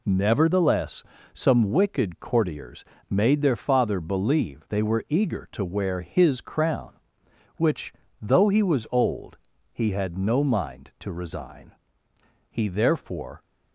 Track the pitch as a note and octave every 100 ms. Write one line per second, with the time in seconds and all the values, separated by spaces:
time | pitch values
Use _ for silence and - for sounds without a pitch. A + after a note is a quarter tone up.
0 | - F#2+ G2 A#2 D#3+ F#3 D#3+ G2+ D#2 -
1 | - - - - - B2 G2+ C3 G3+ -
2 | G2+ E2+ - A#2+ F#2 D2+ B1 C2 - -
3 | _ F#2+ A2+ D3 C#3+ A#2+ - C3 A2+ G2
4 | D#2+ F#2+ G#2 D#3 F2+ C#2 _ G#2 G#2+ A2+
5 | - D#3+ G3+ G#2+ C#2+ - F#2 G2+ G2 F#2
6 | F2 - F3 B2+ - - D#3+ B2+ - _
7 | _ _ _ _ _ _ D#3+ - - _
8 | _ _ G#2+ D3 G#3 G#3 G3 C#3 A2+ B2
9 | A2 B1+ G#1 - _ _ _ - A2 F#2+
10 | F#2+ F2 G2 B2 D3 G#2+ C#2+ B1+ C2+ _
11 | G#2 E2+ F2 E2 C2+ D2+ - _ _ _
12 | _ _ _ _ _ - G#2+ F#2 B2 E3
13 | - F2 B1+ D2 _ _ _